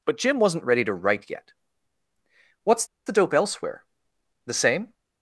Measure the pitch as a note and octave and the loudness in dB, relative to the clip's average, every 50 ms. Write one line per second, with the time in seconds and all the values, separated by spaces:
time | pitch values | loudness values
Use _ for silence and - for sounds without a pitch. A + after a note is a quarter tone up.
0 | _ - D3 - - B3+ C#4+ B3+ G#3+ G3 E3 E3+ C#3 B2 B2 B2 A#2 G#2+ G2 F2 | _ -4 -4 -2 -2 -2 2 2 2 2 0 -2 0 0 2 2 2 -2 -4 -2
1 | F2 G2 G#2 G2+ - - - - _ _ _ _ _ _ _ _ _ _ _ _ | 0 0 0 0 -4 -14 -14 -14 _ _ _ _ _ _ _ _ _ _ _ _
2 | _ _ _ _ _ _ _ _ _ _ _ _ _ G3 A#3 A#3 - - _ _ | _ _ _ _ _ _ _ _ _ _ _ _ _ 0 0 0 0 -10 _ _
3 | _ - G3+ G#3+ F#3 - D3+ D3 G3+ G3+ - - - - - - _ _ _ _ | _ -2 2 2 2 4 2 0 0 0 -6 -8 -10 -10 -10 -12 _ _ _ _
4 | _ _ _ _ _ _ _ _ _ - A#2 - - B2 B2+ F3 A3+ - _ _ | _ _ _ _ _ _ _ _ _ -8 -6 0 2 2 2 0 -4 -10 _ _
5 | _ _ _ _ | _ _ _ _